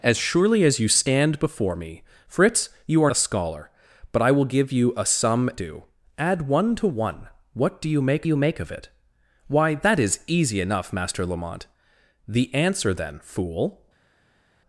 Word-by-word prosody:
"As 120 -2 +4
surely 200 - +3
as 145 -5 +4
you 110 - +1
stand 140 +7 +4
before 140 - -3
me. 80 -1 -13 0.3
Fritz, 215 +4 +3 0.2
you 160 +1 +3
are 145 - +5
a - - -2
scholar, 80 -3 -1 0.4
but 115 - 0
I 125 +3 +5
will 140 0 +4
give 135 +1 -1
you 120 -1 +2
a - - -3
sum 120 +2 +2
do. 90 -8 -11 0.3
Add 165 -1 -1
one 185 +12 +2
to 220 - -2
one 110 - -4 0.3
what - - -2
do 155 - -4
you 150 -2 +1
make 145 +5 0
you 160 -2 +1
make 150 +3 0
of 75 - -9
it?" - - -14 0.6
"Why, 155 +2 +2
that 205 +9 +2
is 100 - +1
easy 160 - +1
enough, 95 0 -3
Master 90 -1 -4
Lamont." 85 -1 -8 0.6
"The 120 +5 -1
answer 155 - +1
then, 75 -4 -9
fool?" 85 -1 -6
135 Hz, 175 wpm, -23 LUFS, 100-155 Hz, 0.6 s, are